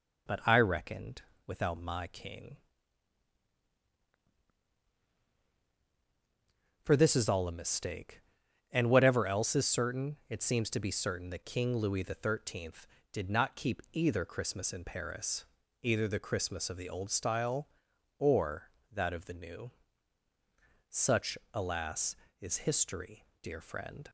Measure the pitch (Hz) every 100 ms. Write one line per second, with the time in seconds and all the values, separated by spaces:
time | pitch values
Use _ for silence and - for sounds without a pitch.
0 | _ _ - 101 - 117 107 82 - -
1 | 104 123 - _ - 95 95 85 87 87
2 | 87 - 98 101 - 143 _ _ _ _
3 | _ _ _ _ _ _ _ _ _ _
4 | _ _ _ _ _ _ _ _ _ _
5 | _ _ _ _ _ _ _ _ _ _
6 | _ _ _ _ _ _ _ _ - 139
7 | 156 131 107 95 90 87 - - 90 -
8 | - - _ _ _ _ _ 127 120 127
9 | 131 123 98 98 117 147 - - 120 131
10 | 139 147 _ 110 - 120 107 117 104 -
11 | 104 90 90 90 - 127 123 120 104 98
12 | 90 95 110 110 - 95 82 - - -
13 | _ 110 95 110 131 - 135 - - 165
14 | 160 104 82 - 90 95 90 92 87 90
15 | 82 87 - - - _ _ _ 123 107
16 | 110 98 - 101 - 98 - 90 87 87
17 | 98 - 120 113 120 135 151 _ _ _
18 | _ _ 143 120 78 76 - _ _ 101
19 | 87 85 - 87 85 87 123 _ _ _
20 | _ _ _ _ _ _ _ _ _ -
21 | - 110 - - _ 110 90 85 80 78
22 | - - - _ 95 - - 147 - 92
23 | 87 107 _ _ - 82 - - - -
24 | 147